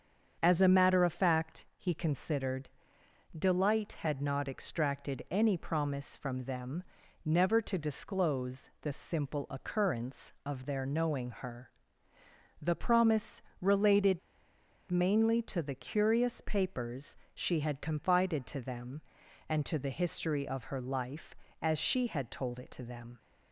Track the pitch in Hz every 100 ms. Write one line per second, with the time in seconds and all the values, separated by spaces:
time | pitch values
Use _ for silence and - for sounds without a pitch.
0 | _ _ _ _ 170 170 185 185 185 185
1 | 175 - 185 160 156 - - _ 180 165
2 | 160 139 - 143 131 131 135 _ _ _
3 | _ _ _ 160 185 180 196 220 208 -
4 | 160 139 143 143 139 - - - 147 139
5 | - 131 - 190 226 185 - 156 143 143
6 | - - 139 127 127 127 123 160 - -
7 | - _ 151 160 185 226 220 175 147 -
8 | - 190 170 135 127 131 - _ 147 -
9 | - 160 147 147 - 135 - - 196 120
10 | 123 - - - 143 131 127 135 131 151
11 | 165 139 123 - 123 120 123 _ _ _
12 | _ _ - - _ - 151 165 - 233
13 | 226 220 - - - - 185 202 208 202
14 | 196 180 _ _ _ _ _ _ - 175
15 | 180 214 226 233 226 180 143 135 - 208
16 | 214 226 240 - - 202 190 - 120 123
17 | 143 - - - - 165 151 139 - 151
18 | - 180 185 156 127 143 123 120 123 143
19 | - _ - - - 156 147 156 135 123
20 | 175 - 165 147 135 131 - 135 127 135
21 | 123 147 - - - _ 160 156 - 254
22 | 247 156 120 - 127 123 131 - 120 120
23 | 120 120 _ _ _